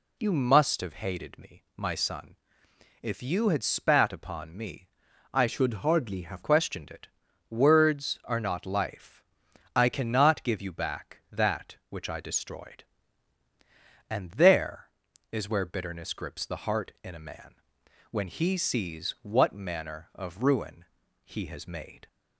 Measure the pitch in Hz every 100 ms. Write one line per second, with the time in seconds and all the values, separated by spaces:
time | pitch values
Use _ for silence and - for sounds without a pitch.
0 | _ _ 208 160 123 143 143 - 87 -
1 | 98 90 78 - 87 87 _ - 98 85
2 | - 80 - - _ _ _ _ _ _
3 | 117 101 127 185 226 151 - - - 147
4 | 110 90 - 82 80 87 107 - _ _
5 | _ _ _ 135 127 - 127 104 143 170
6 | 113 95 85 92 - 151 - 90 73 -
7 | - _ _ _ _ 113 139 156 156 147
8 | - - - 117 107 90 95 101 85 -
9 | - - _ _ _ _ _ 123 123 -
10 | 117 123 147 156 - 107 98 87 80 73
11 | - - _ 107 107 80 - - _ 95
12 | - 82 80 - - 80 - - _ _
13 | _ _ _ _ _ _ _ _ - _
14 | _ 107 90 104 180 127 80 - - _
15 | _ _ _ 113 101 104 90 92 87 85
16 | 85 - 76 - - 87 - 107 95 _
17 | 98 82 78 - - _ _ _ _ _
18 | _ 110 95 - 170 190 - 123 90 80
19 | - - 101 113 156 101 95 85 80 78
20 | - - 90 85 131 123 80 - - _
21 | _ _ _ 110 85 87 - 85 71 -
22 | - _ _